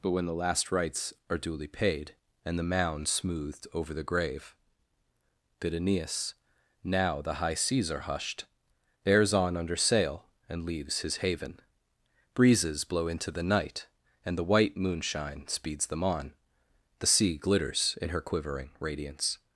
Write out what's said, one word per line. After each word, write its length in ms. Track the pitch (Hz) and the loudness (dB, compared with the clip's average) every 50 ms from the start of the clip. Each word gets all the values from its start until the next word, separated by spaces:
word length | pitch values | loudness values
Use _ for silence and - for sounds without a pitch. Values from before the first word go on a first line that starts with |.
But 100 | - 95 | 2 2
when 140 | 90 90 90 | 2 2 0
the 80 | 85 82 | 0 -2
last 380 | 85 87 90 85 - - - | 0 0 0 0 0 0 0
rites 420 | 95 90 87 78 - - - - - _ _ _ | 0 0 0 0 -2 -6 -8 -8 -10 _ _ _
are 80 | 87 | -4
duly 300 | 78 - - 80 71 73 | -4 -2 -4 -4 -6 -8
paid, 480 | 76 - - 113 98 80 73 76 - - _ _ _ _ _ _ | -10 -4 0 2 2 2 0 -6 -12 -16 _ _ _ _ _ _
and 140 | 85 87 | -2 -2
the 60 | 87 85 | -2 0
mound 440 | 87 90 92 90 82 78 76 76 | 2 2 2 2 2 0 -2 -2
smoothed 600 | - - - - 92 85 78 73 73 73 - - - - | -2 -2 0 0 -2 -2 -2 -4 -6 -8 -10 -16 -8 -6
over 200 | 85 80 78 78 | -6 -4 -4 -6
the 100 | 78 78 | -6 -4
grave, 520 | - 87 87 85 73 65 76 - - - _ _ _ _ _ _ _ _ _ _ _ _ _ _ _ _ _ _ _ _ _ | -2 0 0 0 -2 -4 -8 -10 -16 -20 _ _ _ _ _ _ _ _ _ _ _ _ _ _ _ _ _ _ _ _ _
bid 140 | - 85 80 | -4 -2 -2
Aeneas, 600 | 85 87 95 101 90 80 - - - - - - _ _ _ _ _ _ _ _ _ - | 0 0 2 0 0 0 -4 -6 -6 -6 -6 -10 _ _ _ _ _ _ _ _ _ -4
now 380 | 95 92 92 95 90 76 71 | 0 2 2 2 2 0 -2
the 140 | 71 80 76 | -4 -4 -2
high 180 | 71 87 82 80 | 0 0 -2 0
seas 380 | - - - 131 135 98 80 | 0 0 0 2 0 0 0
are 80 | 78 69 | -4 -4
hushed, 460 | - - 69 - - - - - - _ _ _ _ _ _ _ _ _ _ _ _ | -4 -6 -6 -4 -4 -6 -8 -8 -12 _ _ _ _ _ _ _ _ _ _ _ _
bears 300 | 98 101 104 107 98 104 | 6 6 6 6 6 4
on 220 | 98 90 90 87 | 4 2 2 0
under 200 | 85 85 82 87 | -2 -2 -4 -2
sail 500 | - - - 120 110 90 71 73 - - _ _ _ _ - | 0 2 4 4 4 2 2 -2 -8 -14 _ _ _ _ -8
and 160 | - 87 82 | -8 -6 -4
leaves 360 | 87 85 76 71 69 - - | -4 -6 -6 -6 -4 -4 -4
his 160 | - 80 - | -4 -4 -4
haven. 420 | - - 92 87 80 - 65 - - _ _ _ _ _ _ _ _ _ _ _ _ _ _ _ | -2 -2 -2 -2 -2 -6 -10 -12 -16 _ _ _ _ _ _ _ _ _ _ _ _ _ _ _
Breezes 500 | - 123 127 120 107 - 80 76 76 - | 6 8 8 8 6 4 0 -2 -4 -4
blow 240 | - 87 85 82 | -2 0 0 0
into 220 | 82 82 82 - - | 0 -2 -2 -4 -6
the 140 | 80 85 85 | -4 -2 2
night, 440 | 90 101 101 76 - - - - _ _ _ _ _ _ _ _ | 4 4 4 2 0 -8 -12 -14 _ _ _ _ _ _ _ _
and 120 | 90 87 | -4 -2
the 60 | 85 85 | -2 2
white 320 | 87 104 107 110 - - | 4 6 6 6 4 2
moonshine 720 | - 92 92 87 82 - - - 78 76 71 71 76 73 | -2 -2 0 0 -2 -4 -4 -4 -4 -6 -6 -8 -10 -8
speeds 400 | - - - - 80 76 71 - | -8 -8 -6 -6 -6 -4 -4 -4
them 160 | - - 80 90 | -4 -2 0 0
on; 300 | 95 85 73 71 - - _ _ _ _ _ _ _ _ _ _ _ _ _ | 0 0 0 -4 -8 -12 _ _ _ _ _ _ _ _ _ _ _ _ _
the 80 | - | 2
sea 300 | - - - 110 92 80 | 4 4 4 4 2 0
glitters 600 | 73 - 95 101 98 73 67 - - - - - - | 0 0 2 2 2 2 0 -2 0 -2 -2 -2 -4
in 80 | - 80 | -6 -4
her 120 | 85 82 | -4 -4
quivering 500 | - - - 82 73 73 69 67 67 73 - - | -4 -2 -4 -4 -4 -4 -6 -6 -8 -12 -12 -8
radiance. 580 | 78 78 73 73 71 71 73 - - - - - _ _ _ | -6 -6 -6 -6 -8 -10 -6 -4 -4 -4 -4 -6 _ _ _